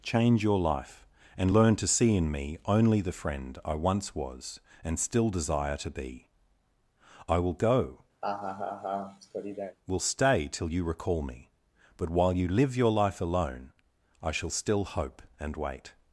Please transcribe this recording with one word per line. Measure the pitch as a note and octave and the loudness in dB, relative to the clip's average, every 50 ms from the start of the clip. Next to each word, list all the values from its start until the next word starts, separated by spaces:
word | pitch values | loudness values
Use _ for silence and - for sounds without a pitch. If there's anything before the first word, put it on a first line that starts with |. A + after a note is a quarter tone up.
| - | -6
Change | - - A#2 A#2 A#2+ A#2+ G#2+ G#2 | 0 0 4 4 6 4 4 4
your | G#2 G2+ F#2+ | 2 2 4
life, | F2 D#2+ D2 C2+ C2 - - - - _ _ _ - - - | 2 2 0 0 -4 -12 -20 -20 -20 _ _ _ -20 -20 -4
and | - F#2 F#2+ | 0 2 4
learn | F#2+ A2 A2 A2+ G#2+ | 6 8 8 6 6
to | - G2+ | 4 2
see | F2 - - B2 A#2 G#2+ | -2 2 4 4 4 4
in | F#2 E2 D#2 | 4 2 0
me | D2 C#2 C#2 C#2+ D#2+ - _ | -2 -4 -6 -8 -8 -8 _
only | - G2+ A2 A2+ A2+ A2 G#2 | 2 4 4 6 6 4 4
the | F2+ F2+ | 2 -2
friend | E2 - - E2 C#2+ C2+ C2 C2 C2 - - | -6 -4 -6 -6 -6 -6 -8 -10 -12 -10 -6
I | D2+ D#2 | -4 -4
once | D#2 D#2+ F#2 F#2+ G2+ G2 - - | 0 2 0 0 0 -2 -6 -6
was | D#2+ C#2 C2 B1+ B1+ - - - - _ _ - - | -6 -6 -6 -8 -12 -16 -16 -16 -18 _ _ -20 -10
and | - E2 E2 | -6 -4 -4
still | - - - - A#2 A2+ A2+ | -4 -4 0 0 2 2 2
desire | F#2 F2+ D2+ E2+ D#2 C#2+ C#2+ C#2+ D2 | 0 -2 -2 0 -2 0 0 -2 -4
to | D2 - D#2 | -4 -6 -8
be." | C#2+ C#2+ C2 C2 B1+ B1+ _ _ _ _ _ _ _ _ _ _ _ _ _ _ _ _ _ - - - - | -8 -8 -10 -10 -12 -14 _ _ _ _ _ _ _ _ _ _ _ _ _ _ _ _ _ -20 -20 -18 -2
"I | - E2+ F2 | 0 2 2
will | F2 F2+ E2 | 2 0 0
go, | - A2+ A2 B2+ B2+ - - B1+ - _ _ _ _ - G2+ G2+ G2+ G2+ F#2+ F#2+ G2+ G2+ F#2+ G2+ G2 G#2 G2 G2 G2 G2 G2 - - - _ - G#2 G2 G2+ G#2 G2+ G2 F#2 - _ _ - | 2 2 4 4 4 2 -2 -6 -16 _ _ _ _ -6 -6 -4 -4 -6 -8 -6 -6 -6 -8 -8 -6 -6 -4 -4 -4 -6 -10 -14 -20 -20 _ -12 -10 -8 -8 -8 -8 -10 -10 -12 _ _ -4
will | F#2 F2+ - - - | -4 -2 -2 -4 0
stay | - C3+ C3+ C3 F2+ D2 C#2+ | 2 2 4 4 2 0 -4
till | - - F#2+ E2 | -6 -6 -4 -2
you | D#2 F2+ F2 | -2 -2 -2
recall | E2 D#2+ - - G2+ F2 D#2+ C#2+ | -2 -4 -4 -2 -2 -2 -2 -2
me, | C2 B1 B1 B1+ _ _ _ _ _ _ _ _ _ _ - | -6 -10 -14 -20 _ _ _ _ _ _ _ _ _ _ -8
but | F#2+ E2 | -6 0
while | E2+ F2 F2+ F#2 F#2 | 2 2 4 4 2
you | F2+ F#2 F2 | 2 0 0
live | F#2 A2 C#3+ C#3 B2 | 2 2 2 2 2
your | B2+ B2 A2+ | 2 2 2
life | A2 G#2 G#2 G2 F#2 - | 4 4 2 0 0 -2
alone | F#2+ E2+ F2 F2+ F2 C#2 B1+ B1+ C2 - _ _ _ _ _ _ _ _ _ _ | -4 -2 0 0 0 -2 -6 -10 -16 -18 _ _ _ _ _ _ _ _ _ _
I | - E2 | -6 -4
shall | D#2 - - E2 | -4 -4 -6 -6
still | - - - - G#2+ G2+ F#2+ | -6 -4 -2 0 0 0 0
hope | - - F2+ D2 C2 - - - - _ _ | -2 -4 -4 -4 -4 -8 -16 -20 -20 _ _
and | D2+ D2+ D2 | -8 -8 -6
wait." | D2+ D2 C#2 C2 C2 - - - _ _ _ | -6 -6 -6 -8 -10 -16 -20 -20 _ _ _